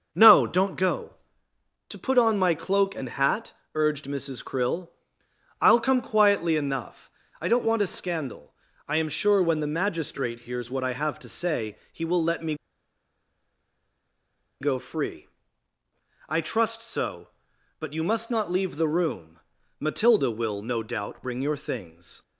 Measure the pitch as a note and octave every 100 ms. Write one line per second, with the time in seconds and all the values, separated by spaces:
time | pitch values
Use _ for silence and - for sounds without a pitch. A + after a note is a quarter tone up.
0 | _ E3 A3+ E3+ A#2 F3+ G3 C#3+ F#3 B2+
1 | E2+ - _ _ _ _ _ _ _ G3
2 | - B3 A3+ G#3 F#3 D#3+ - G3 G3 A2+
3 | C3 - C#3 G#3 - _ _ D#3 D3+ C#3+
4 | C3+ C#3 C3+ B2+ - C3 B2 E3+ F3+ _
5 | _ _ _ _ _ _ F3 A3+ B3 C4
6 | - G#3+ G#3 G3+ E3+ D#3 C#3 C3+ F2+ -
7 | - _ _ _ F3+ A#3 A3 A3+ G3 -
8 | F3+ E3 C#3 F#2 C#2+ _ _ _ - D#3
9 | D#3 - G#3 G3+ E3+ D#3 D3 D#3 G3 E3
10 | D3 C#3+ B2 A#2 A#2 B2 A#2 C3 C3 B2
11 | D3+ B2+ A#2+ - F3 C#3 A2 - _ -
12 | E3 F3 D#3+ E3 D#3+ D3+ _ _ _ _
13 | _ _ _ _ _ _ _ _ _ _
14 | _ _ _ _ _ _ C#3+ C3 - D#3+
15 | C3 D#2+ _ _ _ _ _ _ _ _
16 | _ _ - D#3+ D#3+ A3 A3 - - D3
17 | A#2 F2 F2 _ _ _ _ _ D3+ D3+
18 | E3 A3 - A3+ F#3 F#3 F#3 C#3+ D#3 E3
19 | E3 G2+ D#2+ D#2+ _ _ _ _ D3+ D3
20 | A#3 G#3 C3 A2 A2+ G2+ A2 A#2 A2 A2+
21 | G#2 - B2+ B2 C#3 C#3+ - B2 E2+ E2+
22 | - - _